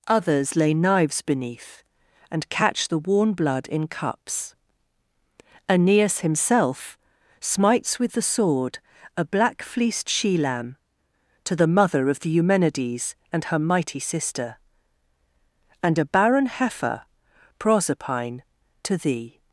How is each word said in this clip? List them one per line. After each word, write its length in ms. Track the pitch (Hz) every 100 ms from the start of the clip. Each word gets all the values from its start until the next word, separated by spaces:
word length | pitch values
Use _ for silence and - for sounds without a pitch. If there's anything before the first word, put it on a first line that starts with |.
| -
Others 480 | 220 175 143 139
lay 180 | 165 156
knives 480 | 156 185 196 151 -
beneath, 640 | - 139 120 117 - - _ _ _ _ _
and 200 | 165 -
catch 380 | - 151 - -
the 100 | 165
worn 360 | 165 202 214
blood 340 | 180 151 131 -
in 200 | 156 156
cups. 680 | - 139 - - - - _ _ _ _ _ _ _ _ _ _ - -
Aeneas 500 | 185 180 208 208 -
himself 760 | 165 156 - 240 135 135 - - _ _ _ _
smites 600 | - - 196 233 - -
with 140 | 240
the 80 | 240
sword 580 | - - 196 135 127 - _ _ - -
a 80 |
black 360 | 165 196 247 -
fleeced 480 | - - 233 - -
she 280 | - 208 175
lamb 400 | 143 123 120 131 _ _ _ _ _ _
to 120 | -
the 120 | 165 165
mother 420 | 180 190 143 131
of 120 | 139
the 80 | 165
Eumenides 880 | 165 175 196 165 143 123 120 - - _
and 140 | 165
her 140 | - 160
mighty 400 | 160 180 165 139
sister, 580 | - 165 - - 120 113 _ _ _ _ _ _ _ _ _ _ _ _
and 140 | 180 160
a 80 |
barren 420 | 143 185 214 269 262
heifer, 560 | - 254 - 120 117 - _ _ _ _ _
Proserpine, 840 | 220 220 - 139 - 123 120 123 _ _ _ _
to 140 | - 185
thee. 420 | 156 120 117 _ _